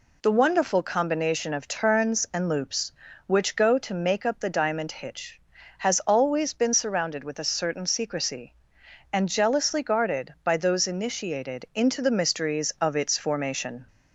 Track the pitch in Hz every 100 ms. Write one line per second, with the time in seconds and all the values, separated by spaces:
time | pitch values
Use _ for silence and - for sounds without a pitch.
0 | _ _ 214 214 285 359 294 185 - 185
1 | 170 160 160 160 165 147 - - 220 220
2 | 220 220 208 175 180 147 135 - - _
3 | - - - 196 196 - 220 262 - 180
4 | 175 202 240 226 202 170 156 160 156 -
5 | 127 - - - _ - - _ 190 185
6 | - 214 285 294 302 - 233 233 220 190
7 | 165 147 143 143 160 - 170 175 185 -
8 | 220 170 - 127 120 _ _ _ - -
9 | _ 196 190 214 214 285 269 311 277 220
10 | 220 139 127 - - 165 180 185 185 180
11 | 233 - 196 139 131 127 - 214 247 269
12 | 262 220 170 - 160 151 151 - 160 147
13 | 143 - 156 147 139 135 123 120 127 _
14 | _